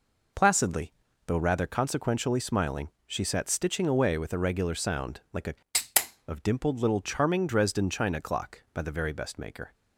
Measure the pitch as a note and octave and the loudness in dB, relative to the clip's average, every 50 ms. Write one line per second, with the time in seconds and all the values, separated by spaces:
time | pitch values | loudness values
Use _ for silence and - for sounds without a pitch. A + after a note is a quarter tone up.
0 | _ _ _ _ _ _ _ - F#3+ G3 F#3+ - C3 F#2+ E2 D#2+ D#2+ - _ _ | _ _ _ _ _ _ _ 4 4 4 6 4 2 2 0 -2 -4 -6 _ _
1 | _ _ _ _ _ - F2 E2+ D#2+ F2 F2+ F2+ F2 - - - C3 C#3+ - C3+ | _ _ _ _ _ 0 0 2 4 4 4 2 0 -2 0 -2 0 0 -2 -2
2 | - B2+ A#2 A#2 - B2+ B2 B2+ - - A#2+ G2+ F2 C#2+ C#2 D2 D2+ - _ _ | 0 0 0 0 0 0 0 0 0 0 0 2 2 2 0 -4 -6 -8 _ _
3 | _ _ - - F#2+ - - C#3+ - - - - - F3+ - - F#3 D#3 C3 B2+ | _ _ -4 -4 -2 0 0 -2 -2 -2 -2 -2 -2 -2 0 0 0 2 4 4
4 | C3+ A#2+ A#2+ D#2 D#2+ - - F2 F2+ F#2 F2+ F#2 F2+ E2+ E2 - - G#2 E2+ C#2 | 4 4 2 0 -2 -2 -2 0 0 0 2 0 0 0 -2 -2 -2 -2 -2 -2
5 | C2+ B1 - - _ _ - F2 - E2 D#2 _ _ _ - - - - _ - | -4 -6 -8 -12 _ _ -8 -6 -6 -6 -10 _ _ _ -6 -6 -6 0 _ 0
6 | - - - _ _ - D#2+ D2+ _ - B2 - - D3+ C3+ A#2 A#2+ A2+ A2 G2+ | 0 0 -14 _ _ -10 -10 -2 _ 0 0 2 0 -2 0 2 2 2 2 2
7 | - - - - C#3+ D#3+ F3+ F#3 F#3 D#3 A#2+ G#2+ G#2 G2+ - G#2 G2 F#2 - - | 0 -4 0 0 2 2 2 0 0 2 4 4 4 4 2 0 0 0 0 0
8 | A#2 G2 E2 D#2 - - D#2+ - - - - - _ _ _ F2 D#2 D2+ D2 E2 | -2 -2 -2 -4 -4 -4 -4 -4 -4 -8 -16 -20 _ _ _ -6 -6 -4 -2 -2
9 | D#2+ D#2 D2 - B1+ - - - B1 G#1+ - - - - _ _ _ _ _ | -2 -2 -4 -6 -8 -8 -8 -10 -12 -12 -10 -12 -14 -14 _ _ _ _ _